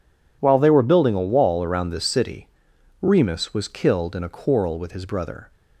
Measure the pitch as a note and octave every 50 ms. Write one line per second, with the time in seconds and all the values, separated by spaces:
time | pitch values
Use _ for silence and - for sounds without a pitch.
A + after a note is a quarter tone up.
0 | _ _ _ _ _ _ _ _ - C#3 C3+ C3 C#3+ D#3 D3+ C#3+ A#2 A#2+ E3+ F3+
1 | D3+ B2 G#2 F#2 F#2 F#2 A2+ C#3 C3+ F#2 E2+ F2 F2 E2+ F2+ F2+ F2+ F2 E2 E2
2 | - - - C3 A2+ - - - - _ _ _ _ _ _ _ _ _ _ _
3 | - F#3 G3+ F#3 C3+ F2+ D#2+ - - - - G#2+ G2 - - - - D3+ G#2+ F2+
4 | E2+ E2+ F2+ F#2 F2 E2+ - - - D3+ C#3 A2+ F#2+ E2+ D#2+ E2 F2 E2+ - F#2+
5 | F#2 F#2 G#2 F#2+ E2+ - - - - _ _ _ _ _ _ _